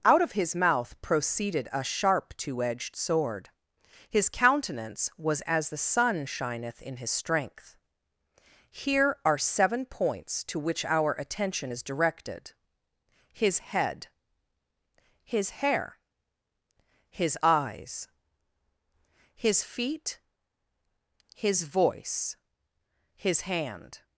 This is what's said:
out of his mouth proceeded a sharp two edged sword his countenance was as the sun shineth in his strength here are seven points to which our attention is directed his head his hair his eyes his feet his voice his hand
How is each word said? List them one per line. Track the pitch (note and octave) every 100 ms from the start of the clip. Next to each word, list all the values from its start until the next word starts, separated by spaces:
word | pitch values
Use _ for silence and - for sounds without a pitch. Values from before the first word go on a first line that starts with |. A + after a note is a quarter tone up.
out | G#3 D#4
of | D4
his | G#3 E3+
mouth | E3+ F3+ C3+ A#2+ -
proceeded | - D#3 - - G3+ F3 -
a | C#3
sharp | C3 - G3 F3+ _
two | - - B2
edged | A#2+ A#2+ -
sword | - - D#3+ C3+ G#2 - _ _ _ _ - -
his | A3 G3+
countenance | - B3 D4 C4+ B2+ A2+ - -
was | - D#3 D3
as | - D#3+ D3+
the | D3+
sun | - - A#3+ F#3
shineth | C3+ - B2 A#2+ A#2 -
in | - B2
his | A#2
strength | - - D#3+ B2+ - - _ _ _ _ _ _ _ _ _ _
here | - C#4 C#4 C#4 -
are | D#3 -
seven | - - F#3+ A#3+
points | C4 - F3 G2+ - -
to | - E3
which | D3+ D#3+
our | - D#3+ D3+
attention | - C#3+ - G3 - C3+
is | B2
directed | - C#3 E3 - - F2+ - _ _ _ _ _ _ _ _
his | - G#3+ F3
head | - G3 B2+ C2+ - _ _ _ _ _ _ _ _ _ _ _
his | _ A3+ G3 -
hair | C#4+ G3 - - _ _ _ _ _ _ _ _ _ _ _
his | - E3 -
eyes | E3 D#3+ C3 - - - - _ _ _ _ _ _ _ _ _ _ _ _
his | - A3+ G3+
feet | - - B3 D#4 - - _ _ _ _ _ _ _ _ _ _ _ -
his | G#3+ F#3
voice | D#3+ F#3+ D#3+ - - - - - _ _ _ _ _ _ _
his | _ F#3+ D#3+
hand | F3+ F3 C#3 F#2+ - - _